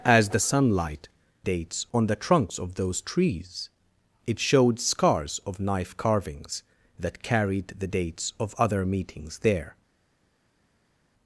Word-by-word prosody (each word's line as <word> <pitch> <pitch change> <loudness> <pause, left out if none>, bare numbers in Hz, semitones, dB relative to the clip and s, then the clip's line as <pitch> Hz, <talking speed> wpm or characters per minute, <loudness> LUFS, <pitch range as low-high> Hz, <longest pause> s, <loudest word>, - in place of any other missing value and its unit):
As 115 -4 +8
the 115 - +2
sunlight 95 - +2 0.3
dates 85 -2 -3
on 120 -2 +3
the 105 - +1
trunks 115 - +2
of 90 +1 -8
those 90 -1 -2
trees 95 - -2 0.6
it 115 -2 -3
showed 125 -5 +5
scars 120 - +2
of 100 -2 -8
knife 95 -2 -3
carvings 85 -10 -2 0.4
that - - -7
carried 100 -4 0
the 95 - -4
dates 85 -2 -3
of 110 -3 -4
other 105 -5 +2
meetings 90 -5 -6
there. 100 -9 0
95 Hz, 130 wpm, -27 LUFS, 90-115 Hz, 0.6 s, As